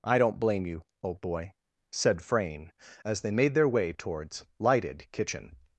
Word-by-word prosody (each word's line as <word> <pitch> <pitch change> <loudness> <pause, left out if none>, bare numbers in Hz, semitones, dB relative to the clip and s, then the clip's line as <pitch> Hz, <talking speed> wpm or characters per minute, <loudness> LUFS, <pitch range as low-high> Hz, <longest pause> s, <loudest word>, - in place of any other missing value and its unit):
"I 125 +3 +4
don't 115 -4 +4
blame 105 -4 +1
you, 85 -2 -7 0.2
old 90 -1 -5
boy," 85 +1 -5 0.4
said 85 - +3
Frayne, 85 -9 -1 0.3
as 105 -2 -2
they 105 - -3
made 135 +6 +4
their 155 -1 +6
way 120 -10 +2
towards 75 -2 -8
lighted - - +2
kitchen. - - -5
100 Hz, 165 wpm, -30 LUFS, 85-115 Hz, 0.4 s, their